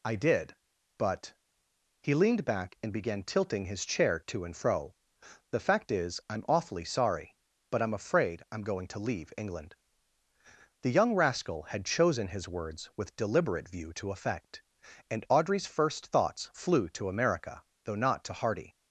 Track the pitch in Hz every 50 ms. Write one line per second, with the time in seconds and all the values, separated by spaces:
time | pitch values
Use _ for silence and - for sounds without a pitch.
0 | - 110 113 101 131 165 139 90 78 - - _ _ _ _ _ _ _ _ -
1 | 113 98 92 - - - _ _ _ _ _ _ _ _ _ _ _ _ _ _
2 | - 147 143 151 190 226 240 214 151 - 110 95 92 95 - _ - 110 101 110
3 | 101 117 104 101 98 - - - 95 - - 101 95 95 101 92 - - - -
4 | 170 117 85 - - - - 104 87 87 82 - - 123 101 80 71 - _ _
5 | _ _ _ _ - - - _ _ _ - 113 - - 190 214 - - 110 95
6 | 85 87 85 - _ - 107 110 - - 147 175 175 - 101 87 85 - - 139
7 | 127 107 90 78 76 - _ _ _ _ _ _ _ _ - 113 113 110 107 98
8 | - - - 175 135 90 85 80 - _ - 107 101 110 101 92 92 90 - 104
9 | 104 120 120 87 76 - - - 107 101 87 80 76 82 - _ _ _ _ _
10 | _ _ _ _ _ _ _ _ _ - - _ - _ _ _ - 127 120 175
11 | 220 240 220 185 165 139 - - - - 85 78 - - - 101 98 - - -
12 | 170 175 151 117 101 90 85 98 90 95 87 87 82 80 78 - - - _ -
13 | 101 - _ - 113 101 113 170 - - 87 80 73 82 87 87 80 80 82 -
14 | - 98 98 - - 123 95 82 _ _ - - _ _ _ _ - - - -
15 | - _ 120 113 - _ 123 156 165 175 196 196 - - - - 151 156 - -
16 | - - - 135 98 73 - - - - _ - - 180 175 135 98 - - -
17 | 104 95 92 107 127 120 90 82 - - - - _ _ _ _ _ - 104 104
18 | 120 135 113 - _ - - - 131 117 104 85 - - _ _ _ _